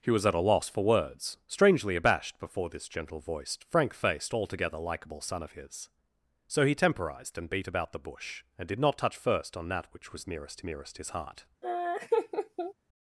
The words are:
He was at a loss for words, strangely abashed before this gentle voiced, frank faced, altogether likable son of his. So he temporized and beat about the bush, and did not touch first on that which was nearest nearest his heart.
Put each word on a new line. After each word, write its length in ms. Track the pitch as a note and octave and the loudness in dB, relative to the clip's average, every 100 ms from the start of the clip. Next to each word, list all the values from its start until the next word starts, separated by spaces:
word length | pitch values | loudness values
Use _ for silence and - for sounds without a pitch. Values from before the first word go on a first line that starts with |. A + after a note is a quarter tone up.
He 60 | - | 4
was 160 | A2 | 4
at 100 | G2+ | 6
a 40 | E2+ | 4
loss 280 | F#2+ F#2+ - | 6 4 4
for 160 | - | 0
words, 540 | G2+ A2 C#2+ - - - _ | 4 4 2 -8 -12 -12 _
strangely 480 | - G3+ D#3+ G2+ | 6 8 8 2
abashed 440 | F2 A#2 F2+ - - | 4 4 4 0 -12
before 300 | - - E2+ | -8 -4 -6
this 200 | D2 - | -6 -8
gentle 300 | E2 D#2 D#2+ | -8 -8 -10
voiced, 460 | D#2+ D#2 C#2+ - - | -6 -6 -6 -8 0
frank 240 | E3 C#3 | 2 2
faced, 400 | - G2+ D#2+ - | 0 0 0 -2
altogether 460 | A#2 G2 F2 E2+ D#2+ | -2 -2 -2 -2 -2
likable 420 | E2+ E2 D#2 D2+ | -4 -6 -8 -12
son 220 | - F2+ | -6 -6
of 80 | D2+ | -8
his. 380 | D2+ C#2 - - _ _ _ _ _ _ | -12 -14 -16 -16 _ _ _ _ _ _
So 180 | - | 2
he 80 | C#3+ | 2
temporized 640 | C#3+ E3 D3 E2 C2 B1+ - | 4 2 2 -4 -6 -10 -8
and 120 | E2+ | -4
beat 180 | F#2+ F#2+ | -4 -2
about 240 | E2+ D#2+ | -2 -2
the 80 | D#2 | -6
bush, 440 | D2 C2+ - - _ - | -10 -12 -12 -14 _ -12
and 100 | F2+ | -6
did 120 | G#2 | 2
not 180 | D3 - | 2 2
touch 180 | A#2+ | -2
first 400 | - B2 F#2 - | 0 0 0 -2
on 140 | - E2 | -8 -4
that 240 | F#2 - | -4 -6
which 180 | - - | -18 -14
was 160 | D#2+ - | -12 -8
nearest 340 | D#2+ C#2+ - | -8 -8 -10
nearest 340 | F2 D2 C#2+ - | -8 -8 -12 -12
his 120 | D#2 | -8
heart. 380 | F2 C#2+ - - _ F4+ F4 F4 F4 - A#4 - E4+ - - F4 - _ _ | -8 -8 -14 -20 _ -6 -4 -4 -4 2 2 2 -6 -6 -8 -8 -10 _ _